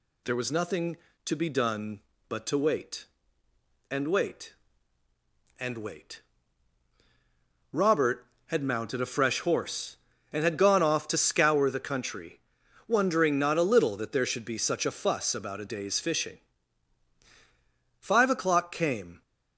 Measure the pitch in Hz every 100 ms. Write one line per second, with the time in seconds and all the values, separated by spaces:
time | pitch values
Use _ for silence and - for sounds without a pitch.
0 | _ _ - 123 117 156 175 185 170 -
1 | _ _ - 151 170 131 117 107 107 101
2 | _ _ _ 113 - 143 151 113 - -
3 | - _ _ _ _ _ _ _ _ 139
4 | 143 190 113 - - _ _ _ _ _
5 | _ _ _ _ _ _ 127 117 104 78
6 | _ - _ _ _ _ _ _ _ _
7 | _ _ _ _ _ _ _ 143 208 190
8 | 123 123 - _ _ 160 135 120 113 123
9 | 123 - 135 - 175 143 - - - -
10 | _ _ _ 151 165 151 196 196 156 151
11 | - 160 - - 156 151 139 127 - 135
12 | - 101 82 - _ _ _ _ - 220
13 | 190 165 156 143 143 156 180 240 135 98
14 | 110 135 123 123 110 110 - 123 143 -
15 | 196 120 - 113 101 98 104 107 101 -
16 | 165 156 - - _ _ _ _ _ _
17 | _ _ _ - _ _ _ _ _ _
18 | - 214 254 - 185 175 - - 160 113
19 | 87 87 _ _ _